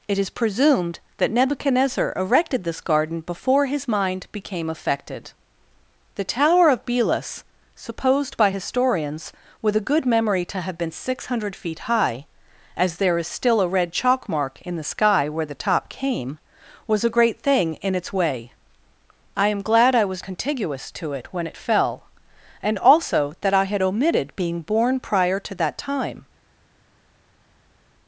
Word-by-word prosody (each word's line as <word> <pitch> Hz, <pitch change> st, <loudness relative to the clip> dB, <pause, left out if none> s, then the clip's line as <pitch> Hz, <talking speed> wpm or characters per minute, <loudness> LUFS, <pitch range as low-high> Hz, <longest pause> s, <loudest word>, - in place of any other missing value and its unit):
It 200 Hz, -1 st, 0 dB
is 195 Hz, -2 st, 0 dB
presumed 230 Hz, -, +1 dB, 0.2 s
that -, -, +1 dB
Nebuchadnezzar 265 Hz, +1 st, +1 dB
erected 255 Hz, -, +1 dB
this 170 Hz, -1 st, -5 dB
garden 160 Hz, +1 st, 0 dB
before 260 Hz, -, +1 dB
his 280 Hz, 0 st, -3 dB
mind 190 Hz, -4 st, -1 dB
became 185 Hz, -5 st, -6 dB
affected. 140 Hz, -3 st, -5 dB, 0.8 s
The 200 Hz, -, -3 dB
tower 310 Hz, -, +5 dB
of 260 Hz, -5 st, +1 dB
Belus, 245 Hz, -1 st, -1 dB, 0.3 s
supposed 270 Hz, +1 st, -1 dB
by 210 Hz, -3 st, +4 dB
historians 190 Hz, -, -2 dB, 0.3 s
with 215 Hz, -1 st, +1 dB
a 215 Hz, -, -1 dB
good 295 Hz, -1 st, +1 dB
memory 220 Hz, -6 st, +2 dB
to 190 Hz, -, -5 dB
have 180 Hz, -1 st, -6 dB
been 170 Hz, -1 st, -3 dB
six 255 Hz, +8 st, -5 dB
hundred 215 Hz, -6 st, -3 dB
feet 165 Hz, -2 st, -8 dB
high, 165 Hz, -, 0 dB, 0.5 s
as 180 Hz, -3 st, 0 dB
there 180 Hz, -3 st, +2 dB
is 165 Hz, -, -4 dB
still 230 Hz, +3 st, +1 dB
a 180 Hz, -, +2 dB
red 180 Hz, -2 st, 0 dB
chalk 255 Hz, +2 st, +1 dB
mark 145 Hz, -5 st, -3 dB
in 180 Hz, -2 st, -6 dB
the 155 Hz, -2 st, -5 dB
sky 205 Hz, -9 st, +3 dB
where 160 Hz, +1 st, -3 dB
the 145 Hz, -1 st, -10 dB
top 185 Hz, 0 st, 0 dB
came, 155 Hz, -, -4 dB, 0.5 s
was 215 Hz, 0 st, +1 dB
a 235 Hz, -, +3 dB
great 235 Hz, -1 st, +2 dB
thing 180 Hz, -, +2 dB
in 190 Hz, +2 st, -3 dB
its 180 Hz, +1 st, -4 dB
way. 135 Hz, -11 st, -1 dB, 0.8 s
I 200 Hz, +1 st, +3 dB
am 205 Hz, -1 st, -1 dB
glad 230 Hz, +5 st, +5 dB
I 225 Hz, -3 st, +5 dB
was 185 Hz, -2 st, -6 dB
contiguous 190 Hz, -, -4 dB
to 155 Hz, -5 st, -6 dB
it 135 Hz, +3 st, -8 dB
when 170 Hz, -2 st, -3 dB
it -, -, -12 dB
fell, -, -, 0 dB, 0.6 s
and 210 Hz, -1 st, 0 dB
also 160 Hz, -, +5 dB
that 195 Hz, 0 st, +1 dB
I 195 Hz, 0 st, +5 dB
had 200 Hz, 0 st, -2 dB
omitted 190 Hz, -, +1 dB
being 170 Hz, -2 st, -3 dB
born 230 Hz, -, +1 dB
prior 190 Hz, -4 st, +1 dB
to 195 Hz, -, -9 dB
that 160 Hz, -4 st, -1 dB
time. 280 Hz, -1 st, -4 dB
195 Hz, 160 wpm, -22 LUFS, 170-245 Hz, 0.8 s, tower